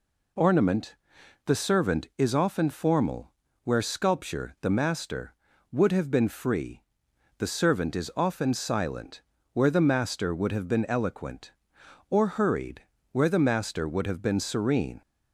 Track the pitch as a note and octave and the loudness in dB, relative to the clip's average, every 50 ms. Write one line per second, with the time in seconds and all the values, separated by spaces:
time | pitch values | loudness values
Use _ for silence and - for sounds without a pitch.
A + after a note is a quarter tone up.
0 | _ _ _ _ _ _ _ - E3 F#3 F#3+ D#3+ G#2+ F2 F#2+ A2 - - - _ | _ _ _ _ _ _ _ 2 2 4 6 6 4 4 2 0 -2 -8 -20 _
1 | _ _ _ - - - _ _ _ - C#3+ - - - G3 F#3+ D#3 F#2+ E2 D#2 | _ _ _ -20 -20 -20 _ _ _ 0 0 0 2 2 2 2 2 2 0 0
2 | - - _ - C#3 A#2+ A#2+ C#3+ F3 G3 - - E3 D3 - - - D#3+ E3 D#3 | -2 -6 _ -2 0 2 2 0 0 0 0 -2 -2 -2 -2 -2 0 2 2 2
3 | A2+ D2+ B1+ A#1+ B1 _ _ _ _ _ _ _ _ A#2+ A#2+ A#2 A2+ - - - | 2 0 -2 -8 -12 _ _ _ _ _ _ _ _ 0 0 0 0 -2 -4 0
4 | - F#3+ F#3 - - - - C#2+ B1+ B1 - _ - G2 G2 A2+ C#3+ D#3+ E3 - | 0 0 0 0 -4 -8 -8 -8 -8 -10 -12 _ -2 0 0 2 0 -2 -2 -4
5 | - _ - C2 A#1+ - _ _ _ _ _ _ _ _ - B2+ G3 G#3 F3+ F#3 | -8 _ -8 -10 -10 -12 _ _ _ _ _ _ _ _ 0 2 2 2 2 0
6 | E3 C#3 C3+ C3 A2+ G2+ - - - B2+ A2+ E2+ C2+ A#1+ - - _ _ _ _ | 0 0 2 2 2 0 -2 -4 -4 -2 -2 -2 -4 -8 -12 -18 _ _ _ _
7 | _ _ _ _ _ _ _ _ G#2 - - - F3 E3+ C#3 F#2 E2+ D#2+ - F#2 | _ _ _ _ _ _ _ _ -6 -4 -2 0 2 2 2 2 0 -2 -2 -4
8 | E2 - - - E3+ F#3 - - D3 C3 B2+ - - - B2 G#2+ F#2 D2 C2 A#1 | -6 -4 -4 -2 -2 -2 -2 -2 -2 -2 -2 -2 -4 -4 -2 -2 -2 -4 -4 -8
9 | A1 - - - _ _ _ _ _ _ _ A#2+ C3 C#3+ C#3+ F3+ E3 C#3+ C3+ B2+ | -12 -14 -18 -20 _ _ _ _ _ _ _ 2 2 4 4 4 4 4 4 2
10 | A#2+ - - - G2+ F2 E2+ D#2+ G2+ G#2 G2+ G#2+ F#2 F2 A#2 A2+ A2 - A#2+ B2 | -2 -4 -4 -4 -2 -4 -2 -2 -2 -2 -2 -2 -2 0 0 0 0 0 -2 -2
11 | A2+ F2+ - - E2 C2+ B1+ - - - _ _ _ _ _ _ - - - - | -2 -4 -6 -6 -12 -12 -12 -14 -20 -20 _ _ _ _ _ _ -20 -20 -20 -20
12 | _ _ - G3+ A3 G3 - - G#3+ F3+ A2 C#2+ B1+ B1+ B1 - _ _ _ _ | _ _ 0 2 2 0 0 0 0 0 0 -2 -4 -8 -12 -16 _ _ _ _
13 | _ _ - B2 D3 E3 F3+ F#3 D3 B2+ A#2 A2+ G#2 - - E2+ D#2+ D#2 D2 F#2+ | _ _ 0 0 2 2 4 4 4 4 2 2 -2 -4 -4 -4 -4 -2 -2 -2
14 | F2 G2 F#2+ F2 - G#2+ G2 G2 - - - A#2 G#2 B2 D3 B2+ D#2+ B1+ A#1+ - | -2 -2 -4 -2 -2 0 0 0 -2 -2 -2 -2 0 2 2 0 0 -2 -8 -14
15 | _ _ _ _ _ _ | _ _ _ _ _ _